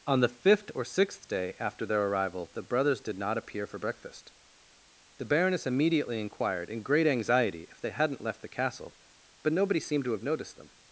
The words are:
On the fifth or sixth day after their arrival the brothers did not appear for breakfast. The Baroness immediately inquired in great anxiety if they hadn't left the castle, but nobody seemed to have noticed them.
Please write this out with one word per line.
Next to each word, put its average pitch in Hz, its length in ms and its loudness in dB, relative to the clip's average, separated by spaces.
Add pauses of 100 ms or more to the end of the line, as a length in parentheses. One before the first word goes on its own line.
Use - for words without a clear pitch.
On 135 120 4
the 123 100 6
fifth - 440 4
or 123 120 -4
sixth - 420 -2
day 92 320 -2
after 113 260 -4
their 104 180 2
arrival 95 500 -2
the 110 100 -8
brothers 131 380 0
did 98 160 -6
not 104 200 -2
appear 104 300 -6
for 98 120 -12
breakfast. - 540 -10 (880)
The 127 80 -6
Baroness 175 400 2
immediately 131 560 2
inquired 101 480 -4
in 110 140 -6
great 156 240 2
anxiety 117 640 2
if - 100 -16
they 117 80 -4
hadn't 143 320 -2
left 110 200 -6
the - 60 -12
castle, - 460 -6 (480)
but 156 120 0
nobody 185 260 2
seemed 143 240 -2
to 123 80 -2
have 104 100 -2
noticed 131 340 -4
them. 80 140 -20 (220)